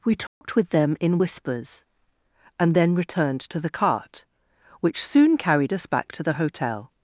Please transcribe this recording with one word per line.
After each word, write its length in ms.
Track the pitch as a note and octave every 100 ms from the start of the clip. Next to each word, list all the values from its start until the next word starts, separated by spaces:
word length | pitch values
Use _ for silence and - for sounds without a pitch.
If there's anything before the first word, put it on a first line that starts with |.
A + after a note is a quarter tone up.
We 120 | A#3
talked 400 | A3 - _ -
with 160 | A#3+ E3+
them 260 | D#3+ D3 D#3
in 200 | E3+ F3
whispers 640 | F3+ - - A#2+ A#2+ - _ _ _ _ _ _ _ -
and 160 | E3+
then 220 | E3+ E3+ F3
returned 460 | F3 - D3 C3
to 180 | - E3
the 100 | E3
cart, 540 | - G3 A2 - - _ _ _ _ _ -
which 240 | E3+ -
soon 320 | - C#4+ D4+ D#4
carried 380 | - D3 C#3
us 120 | F#3+ -
back 240 | B2+ -
to 100 | -
the 100 | D#3+
hotel. 580 | D3 D#3 - B2+ G#2+ A#2+ _